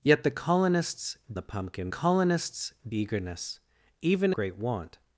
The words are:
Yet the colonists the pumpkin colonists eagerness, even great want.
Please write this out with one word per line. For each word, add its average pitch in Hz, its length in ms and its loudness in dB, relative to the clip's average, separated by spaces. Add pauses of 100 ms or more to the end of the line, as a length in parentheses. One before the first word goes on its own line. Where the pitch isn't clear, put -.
Yet 147 200 6
the 143 80 2
colonists 175 840 0 (180)
the - 60 -4
pumpkin 95 500 -6
colonists 175 840 0 (220)
eagerness, 101 680 -4 (400)
even 190 320 2
great 98 260 -2
want. 107 420 -6 (180)